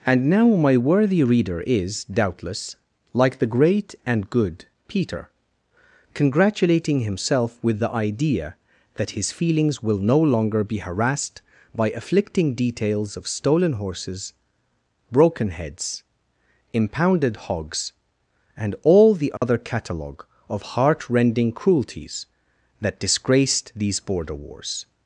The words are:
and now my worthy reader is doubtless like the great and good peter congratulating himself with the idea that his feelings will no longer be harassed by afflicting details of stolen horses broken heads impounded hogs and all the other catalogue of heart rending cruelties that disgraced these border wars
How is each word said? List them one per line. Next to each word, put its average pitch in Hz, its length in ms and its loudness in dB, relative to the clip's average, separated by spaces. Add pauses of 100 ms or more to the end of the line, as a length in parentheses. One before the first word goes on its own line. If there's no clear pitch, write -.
and 127 240 2
now 214 180 4
my 151 300 4
worthy 180 460 2
reader 110 380 2
is 101 440 -2
doubtless 95 720 -4 (380)
like 127 240 2
the - 80 0
great 151 480 2 (100)
and 113 280 -2
good 98 340 0 (220)
peter - 420 -6 (880)
congratulating 165 840 2
himself 117 600 -2
with 110 200 0
the 117 120 -2
idea 107 640 -2 (380)
that - 180 -6
his - 180 -6
feelings 156 520 0
will 107 160 0
no 110 200 2
longer 110 460 2
be 104 140 -4
harassed 98 640 -4 (340)
by 110 160 0
afflicting 175 600 0
details 107 640 -2
of 90 100 -12
stolen 160 460 0
horses 98 600 -8 (760)
broken 139 380 2
heads 80 540 -10 (680)
impounded 139 640 0
hogs - 560 -8 (640)
and 104 280 -4
all 208 320 8
the 147 180 -2
other 123 240 0
catalogue 78 680 -6 (220)
of 104 140 -4
heart 143 480 0
rending 120 420 2
cruelties - 760 -2 (540)
that 98 180 -4
disgraced - 760 0
these 101 240 -2
border 82 360 -6
wars - 520 -12 (180)